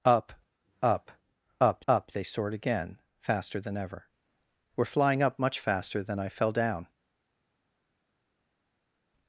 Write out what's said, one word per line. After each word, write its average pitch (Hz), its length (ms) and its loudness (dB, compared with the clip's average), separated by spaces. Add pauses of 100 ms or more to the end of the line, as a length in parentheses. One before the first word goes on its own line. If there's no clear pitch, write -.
Up, 120 300 4 (480)
up, 110 300 0 (480)
up 113 280 2
up 117 260 2
they 98 120 -4
soared 104 300 -4
again, 101 460 -4 (180)
faster 101 440 -2
than 104 160 -6
ever! 92 300 -8 (680)
"We're - 80 0
flying 139 400 2
up 131 160 0
much 131 180 0
faster 98 460 -2
than 101 160 -4
I 98 80 -4
fell 110 240 0
down. 110 380 -2 (2500)